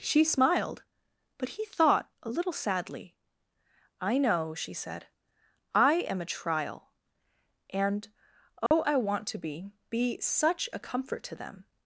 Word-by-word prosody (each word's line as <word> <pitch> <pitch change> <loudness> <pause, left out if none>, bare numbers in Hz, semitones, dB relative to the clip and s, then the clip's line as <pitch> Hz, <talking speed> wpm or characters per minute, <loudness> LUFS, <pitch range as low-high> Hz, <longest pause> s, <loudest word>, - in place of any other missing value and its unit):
She 310 +1 +6
smiled, 315 +2 +3 0.6
but 255 -1 -4
he 435 - -6
thought 325 -8 +4
a 230 - -6
little 345 +10 -1
sadly. 190 - -4 0.8
"I 205 +8 +1
know," 170 - +2
she - - -5
said, - - -7 0.7
"I 290 +4 +7
am 190 - -2
a 175 - -4
trial, 160 -3 -3 0.8
and, 200 +2 -1 0.6
oh, 315 +1 +5
I 295 -2 +2
want 205 -3 0
to - - -3
be 165 +4 -7 0.2
be 240 +1 0
such 345 +9 +2
a - - -5
comfort 260 +1 -5
to - - -8
them!" - - -12
240 Hz, 140 wpm, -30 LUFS, 195-305 Hz, 0.8 s, I